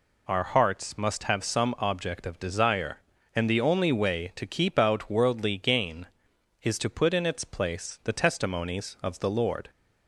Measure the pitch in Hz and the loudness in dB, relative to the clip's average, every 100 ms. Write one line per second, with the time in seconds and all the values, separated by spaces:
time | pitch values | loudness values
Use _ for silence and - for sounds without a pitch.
0 | _ _ - 92 92 131 110 95 - - | _ _ -2 0 4 4 4 2 -8 -2
1 | 104 - - 101 - 120 120 120 101 90 | -2 -2 -2 -2 0 0 0 0 -2 -2
2 | 92 87 92 85 92 98 113 101 76 - | -4 -6 -8 -6 -6 2 2 2 -4 -10
3 | _ _ _ 113 113 113 135 185 180 117 | _ _ _ -2 2 2 2 2 2 2
4 | 104 85 87 - 110 - 180 - 110 107 | 2 0 -4 -8 -10 -2 0 4 4 2
5 | - 104 123 117 107 98 123 123 90 80 | 0 2 2 2 -2 0 0 0 -2 -10
6 | 87 _ _ _ _ _ 117 110 117 - | -14 _ _ _ _ _ -2 -2 -4 0
7 | 160 180 170 - - - 90 87 - - | 2 2 -2 -4 -10 -4 -2 -2 -10 -8
8 | - - 113 - 98 90 87 92 - - | -6 0 0 0 -4 -2 -4 -4 -8 -6
9 | 95 90 98 107 113 85 - _ _ _ | -8 -2 -2 0 -2 -4 -10 _ _ _